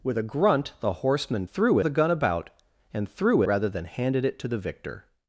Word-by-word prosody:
With 125 Hz, -2 st, -2 dB
a 110 Hz, -, 0 dB
grunt 145 Hz, -, +2 dB
the 105 Hz, -1 st, -3 dB
horseman 135 Hz, -7 st, 0 dB
threw 200 Hz, -, +2 dB
the 160 Hz, -, 0 dB
gun 155 Hz, +3 st, +3 dB
about 90 Hz, -, 0 dB, 0.4 s
and 105 Hz, -1 st, -4 dB
threw 215 Hz, -, +2 dB
rather 100 Hz, +1 st, +1 dB
than 90 Hz, -3 st, -7 dB
handed 130 Hz, +8 st, -1 dB
it -, -, -3 dB
to 125 Hz, -, -5 dB
the 120 Hz, -1 st, -3 dB
victor. 100 Hz, -, -9 dB
125 Hz, 205 wpm, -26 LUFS, 100-145 Hz, 0.4 s, gun